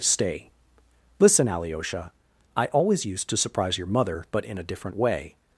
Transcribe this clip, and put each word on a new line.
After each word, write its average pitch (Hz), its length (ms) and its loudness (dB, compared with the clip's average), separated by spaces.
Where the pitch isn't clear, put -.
Stay... - 480 0
listen, 190 280 8
Alyosha, 85 640 -6
I 120 100 2
always 180 380 2
used 95 240 -6
to 113 80 -2
surprise 92 400 -2
your 92 80 -8
mother, 92 460 0
but 107 120 -2
in 104 140 -10
a 90 60 -8
different 92 340 -8
way. 95 400 -2